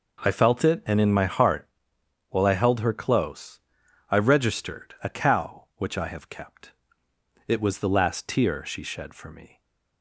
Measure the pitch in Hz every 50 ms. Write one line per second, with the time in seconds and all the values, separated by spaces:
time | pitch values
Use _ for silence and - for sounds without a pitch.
0 | _ _ _ - - 101 - - 120 117 120 - - 156 165 - _ - 104 107
1 | 107 104 101 101 95 92 - - 127 101 78 73 - _ _ _ _ _ _ _
2 | _ _ _ _ _ _ - 92 98 101 95 90 117 123 123 117 107 120 110 -
3 | - - 123 104 80 73 71 - - - - _ _ _ _ _ _ _ _ _
4 | _ _ 98 104 104 120 143 147 127 110 - - - - - - - _ - _
5 | - 95 _ - - 147 123 92 80 87 - - _ _ _ _ 101 92 - 95
6 | 82 80 - - - _ - - - - _ _ - - _ _ _ _ _ _
7 | _ _ _ _ _ _ _ _ _ - 113 110 107 101 95 - - 95 95 98
8 | 90 85 - - - - - 131 123 95 76 69 71 - - - 73 - - -
9 | 76 71 - - - 82 78 76 78 - _ _ _ _ _ _ _ _ _ _